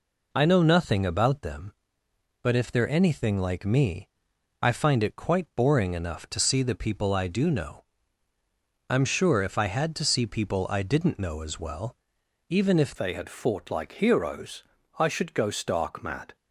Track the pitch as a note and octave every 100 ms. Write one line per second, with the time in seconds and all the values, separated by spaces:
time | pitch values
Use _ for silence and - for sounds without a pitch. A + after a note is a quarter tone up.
0 | _ _ _ - D#3 F#3 D#3+ F3 - G2+
1 | F#2+ E2+ A#2+ C#3+ D#2+ D2 G2+ _ _ _
2 | _ _ _ _ B2 A#2+ B2 B2 A2+ D#3
3 | F#3+ - A2+ G2+ F#2 F#2 G2+ B2 B2 D#2+
4 | - _ _ _ _ _ B2 - D#3 B2+
5 | G#2 - - F3+ E3+ - B2+ C#3+ F#2 F2
6 | E2+ D#2+ - - - C3+ B2 G#2+ A2+ G#2+
7 | G2+ G2 F#2 G#2 E3+ B2 D#2 - _ _
8 | _ _ _ _ _ _ _ _ _ B2+
9 | C3+ - F#3 A2+ F#2+ - G#2 G#2+ D#3+ D3+
10 | D#3 - A#2 A2+ G#2 G2 F#2 G2+ G2 D3
11 | E3+ - F2+ D#2 D#2 - D2+ D2+ A2+ _
12 | _ _ _ _ _ F#3 G3 E3+ C#3+ -
13 | F#2+ E2+ E2+ - C3 F#2+ - E2 D#2 -
14 | A3+ F3 D#2+ D2 - - _ _ _ -
15 | D#3+ - F3+ - G#2+ - - F2 D#2 -
16 | E2+ C#2 - - _